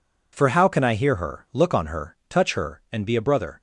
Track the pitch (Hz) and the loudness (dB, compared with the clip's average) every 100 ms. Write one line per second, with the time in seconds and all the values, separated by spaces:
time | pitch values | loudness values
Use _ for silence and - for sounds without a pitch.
0 | _ _ _ - 139 147 185 156 127 107 | _ _ _ 0 2 4 2 2 0 2
1 | 139 104 80 64 _ 120 170 120 78 80 | 0 0 -4 -8 _ 0 2 2 -2 -6
2 | 76 _ _ 127 110 - 76 73 _ 113 | -8 _ _ 0 0 -2 -6 -8 _ -6
3 | 101 117 107 143 82 - | -2 0 2 0 -2 -10